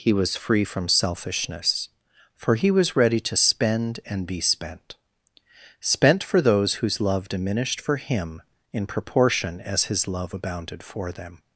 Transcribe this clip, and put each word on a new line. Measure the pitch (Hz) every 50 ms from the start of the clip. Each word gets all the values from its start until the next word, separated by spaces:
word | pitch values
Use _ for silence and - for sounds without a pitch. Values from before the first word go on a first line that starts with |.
He | - 120 104
was | 98 92 - -
free | - - - 117 104 101
from | - - 98 87
selfishness, | 87 - - - 90 87 - - 95 - - - - 85 82 - - - - - - _ _ _ _ _ _ - _ _
for | _ - - 113
he | 113 - 196
was | 190 190 180 - -
ready | 135 123 113 117 113
to | - - 110
spend | - - - - _ 120 110 110 113 117 117 117 - _
and | - 104 98 90
be | 87 95 85
spent | - - - - 85 80 78 73 _ _ - _ _ _ _ _ _ _ _ _ _ _ _ - - - _ _
spent | - - - - 131 131 170 196
for | - - - 185
those | 147 123 104 101 101 101 -
whose | - - 104 - -
love | 107 98 95 95 92
diminished | - - 92 95 95 101 117 127 - - -
for | - - 147
him | 135 - - 135 101 82 80 80 82 _ _ _ _ _ _
in | - 104 101
proportion | - - 110 98 - - 135 127 123 - - - 87 85 90
as | - 101 98 95 - -
his | 107 95 -
love | 101 92 90 90 90 -
abounded | 92 - 95 87 87 85 - - 85
for | - - - 110 92 87
them. | 87 - 90 87 90 85 _ _ _